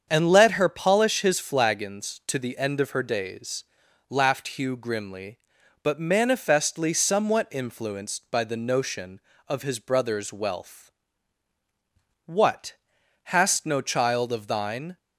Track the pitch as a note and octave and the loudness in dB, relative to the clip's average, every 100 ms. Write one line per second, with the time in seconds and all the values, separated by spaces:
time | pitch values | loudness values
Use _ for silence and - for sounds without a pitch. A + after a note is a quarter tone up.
0 | _ D#3 E3+ F#3+ A3 F3 F3 - F#3+ G3+ | _ 2 6 8 8 6 0 2 2 4
1 | A3 - G3 F3+ - C3+ A2+ G#2 G2+ G2+ | 4 2 0 0 -2 2 2 0 -6 -10
2 | - - - C#3+ B2 B2+ C#3 C#3 C3+ C3+ | -12 -12 -6 -6 -6 -4 -4 -2 -2 -4
3 | B2 A2 F#2+ G2 - - - _ _ _ | -4 -4 -4 -10 -12 -12 -14 _ _ _
4 | _ C3 C3+ C3 - - C3 B2+ A#2 A2+ | _ 2 2 2 -6 -6 -4 -4 -4 -6
5 | G2+ F#2 G2 A#2 _ _ _ _ D3 D3 | -6 -12 -14 -18 _ _ _ _ -4 -2
6 | E3 G3 A#3+ B3+ - D3+ - - D#3+ E3 | 0 2 2 0 2 2 2 -2 -2 0
7 | - G3+ G#3+ A3 - C#3 B2 - A2 G2 | 0 0 2 0 0 -6 -8 -6 -8 -6
8 | G2+ - _ A#2+ A2+ A#2 A#2 C3 C3 - | -8 -10 _ -2 -2 -4 0 0 0 -8
9 | F#2 F#2+ _ _ _ C#3 C#3 A#2 - B2+ | -10 -16 _ _ _ -6 -4 -8 0 0
10 | A#2 G#2 G2+ G2+ G#2 F2+ - - - _ | 0 -4 -6 -6 -6 -6 -12 -20 -20 _
11 | _ _ _ _ _ _ _ _ _ _ | _ _ _ _ _ _ _ _ _ _
12 | _ _ - E3+ F#3 - - _ _ _ | _ _ -6 2 2 2 -14 _ _ _
13 | _ _ - F3+ G3 - D#3+ C#3 B2 D3 | _ _ 0 2 4 2 0 -2 0 0
14 | A#2+ A#2+ A#2+ A#2 G#2 A2 G#2 A#2+ D#3+ F3+ | 2 2 -2 -4 -2 -4 -2 -6 -10 -16
15 | _ | _